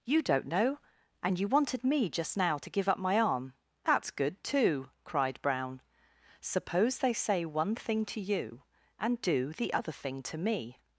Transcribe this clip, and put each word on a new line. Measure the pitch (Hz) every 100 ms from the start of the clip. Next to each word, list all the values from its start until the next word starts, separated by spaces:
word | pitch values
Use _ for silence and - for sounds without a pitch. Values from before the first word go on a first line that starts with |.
"You | - 311
don't | 247 139 -
know! | 170 247 285 _ _ _ _
And | 190 180
you | 202
wanted | 269 285 254
me | 254 294 190
just | - 165
now | 196 175 147
to | -
give | 196 190
up | -
my | 185 208
arm! | 214 127 131 _ _ _
That's | - 269 -
good, | - 139 185
too," | - 285 214 143 131 _
cried | - 147 131 131
Brown; | 143 131 131 131 _ _ _ _ _ -
"Suppose | - 180 - 175 233 254
they | 262
say | 226 - 190 165
one | 151 175 226
thing | - 220 214
to | 220
you, | 190 196 117 117 _ _ _ -
and | 226 240
do | - 139 135
the | 160 240
other | - -
thing | - 135 135
to | - 160
me." | 196 202 117 - _